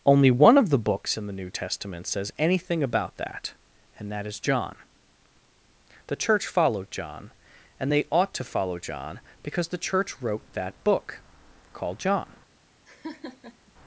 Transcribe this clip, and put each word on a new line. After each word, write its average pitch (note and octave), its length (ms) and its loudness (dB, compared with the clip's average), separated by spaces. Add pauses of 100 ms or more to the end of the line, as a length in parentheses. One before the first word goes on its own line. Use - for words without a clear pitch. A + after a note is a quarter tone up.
Only C#3 280 8
one C#3 260 8
of G#3 140 4
the C#3 80 4
books G#2+ 360 -2
in G#2 120 -6
the G2 120 -8
new F#2 120 -8
testament F2+ 560 -8
says G2+ 320 -6
anything E3+ 420 0
about A#2 360 -2
that, - 360 -8 (460)
and G#2 120 -8
that G#2 140 -6
is G#2 140 -8
John. B2+ 340 -2 (1300)
The - 80 -4
church - 320 0
followed A2+ 440 0
John, D#2 420 -10 (480)
and C#3 120 0
they D3 220 2
ought D3 220 0
to B2 100 -6
follow F#2 340 -4
John, D2+ 420 -8 (220)
because E3 260 -4
the F3 100 -6
church - 420 -4
wrote A2 220 -4 (120)
that F#2+ 200 -6 (100)
book - 360 0 (520)
called F2+ 260 -6
John. - 380 -2 (1500)